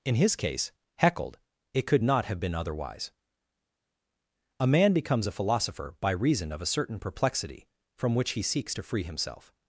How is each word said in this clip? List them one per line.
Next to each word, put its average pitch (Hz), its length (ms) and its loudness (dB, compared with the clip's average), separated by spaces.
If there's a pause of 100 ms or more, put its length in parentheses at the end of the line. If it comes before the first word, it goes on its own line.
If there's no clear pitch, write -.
In 123 120 2
his 175 200 4
case, 73 360 -4 (260)
heckled, 165 400 0 (360)
it 135 120 0
could 139 180 4
not 123 260 2
have 92 120 -4
been 87 160 -2
otherwise. 78 560 -6 (1500)
A 131 80 2
man 180 260 6
becomes 123 340 2
a 104 40 -2
philosopher 101 680 -2
by 98 120 2
reason 95 400 0
of 78 100 -6
a 85 60 -4
certain 117 320 -4
perplexity, - 680 -4 (280)
from 120 200 0
which 123 160 0
he 107 120 -4
seeks - 320 -4
to 98 100 -6
free 101 220 -4
himself. 76 500 -8 (140)